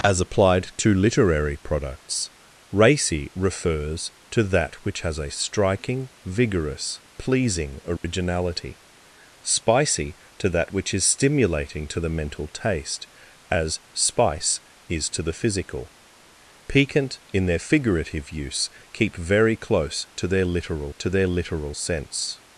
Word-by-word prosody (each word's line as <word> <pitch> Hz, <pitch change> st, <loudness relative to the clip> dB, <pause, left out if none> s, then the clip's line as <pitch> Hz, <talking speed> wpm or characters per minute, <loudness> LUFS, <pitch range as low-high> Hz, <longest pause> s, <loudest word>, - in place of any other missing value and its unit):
As 100 Hz, -3 st, +5 dB
applied 90 Hz, 0 st, +4 dB
to 110 Hz, -3 st, +5 dB
literary 80 Hz, -8 st, +3 dB
products, 75 Hz, -4 st, -4 dB, 0.4 s
racy 105 Hz, -, +5 dB
refers 85 Hz, -4 st, -2 dB, 0.2 s
to 120 Hz, -, +4 dB
that 100 Hz, -3 st, 0 dB
which -, -, -4 dB
has 80 Hz, -2 st, -4 dB
a 70 Hz, -2 st, -6 dB
striking, 110 Hz, -, -1 dB, 0.2 s
vigorous, 95 Hz, -5 st, -1 dB, 0.2 s
pleasing 105 Hz, -, 0 dB
originality; 90 Hz, +1 st, -4 dB, 0.6 s
spicy 75 Hz, 0 st, +3 dB, 0.2 s
to -, -, +1 dB
that -, -, -1 dB
which 95 Hz, -1 st, -1 dB
is 95 Hz, -, +3 dB
stimulating 85 Hz, -, +3 dB
to 80 Hz, -, -4 dB
the 85 Hz, -1 st, -2 dB
mental 75 Hz, -2 st, -5 dB
taste, -, -, -3 dB, 0.5 s
as 80 Hz, -1 st, 0 dB
spice -, -, +3 dB, 0.3 s
is 80 Hz, -3 st, -1 dB
to -, -, -3 dB
the 80 Hz, 0 st, -3 dB
physical; 100 Hz, -6 st, -3 dB, 0.8 s
piquant 140 Hz, 0 st, +3 dB
in 95 Hz, -3 st, +1 dB
their 85 Hz, -2 st, 0 dB
figurative 85 Hz, -, +1 dB
use 75 Hz, -4 st, -2 dB, 0.2 s
keep -, -, 0 dB
very 105 Hz, +6 st, +4 dB
close -, -, -1 dB
to 90 Hz, -, -3 dB
their 95 Hz, 0 st, +2 dB
literal 80 Hz, -4 st, -4 dB
to 90 Hz, -, -3 dB
their 95 Hz, 0 st, +3 dB
literal 85 Hz, -4 st, -3 dB
sense. -, -, -3 dB
90 Hz, 125 wpm, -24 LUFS, 80-100 Hz, 0.8 s, As